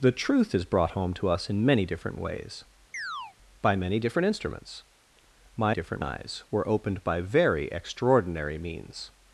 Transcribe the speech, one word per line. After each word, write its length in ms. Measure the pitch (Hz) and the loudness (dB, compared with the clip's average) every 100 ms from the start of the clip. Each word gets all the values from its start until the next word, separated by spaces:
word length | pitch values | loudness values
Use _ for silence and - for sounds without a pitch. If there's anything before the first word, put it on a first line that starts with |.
The 100 | 127 | 4
truth 440 | - - 269 220 | 4 2 4 4
is 100 | 98 | 2
brought 260 | 90 98 80 | 2 2 4
home 220 | 98 90 | 2 -2
to 160 | 87 98 | 0 0
us 180 | 87 - | 0 0
in 160 | 101 | 2
many 220 | 123 123 | 4 4
different 320 | 90 82 - - | 2 -4 -6 -6
ways, 480 | 85 - - - - _ _ 1047 906 1077 880 - - - | -8 -8 -10 -16 -20 _ _ -12 -10 -10 -12 -16 -20 0
by 140 | 113 | 2
many 240 | 98 90 110 | 2 0 0
different 280 | 117 175 190 | 0 0 0
instruments. 580 | 214 - - - - _ _ _ _ _ _ - - | -2 -6 -8 -14 -18 _ _ _ _ _ _ -14 -2
My 200 | 107 | 0
different 320 | 104 - 98 | 0 -4 -6
eyes 460 | 71 58 - - - | -4 -6 -10 -14 -4
were 180 | 107 - | -2 0
opened 360 | 107 107 92 | 0 0 -4
by 160 | - 85 | -2 -2
very 480 | 92 135 170 82 71 | 2 2 2 2 -2
extraordinary 840 | 85 - - 147 131 90 82 76 78 | -6 -10 -2 4 4 2 -4 -6 -6
means." 540 | 85 - - - - _ _ | -8 -10 -12 -16 -18 _ _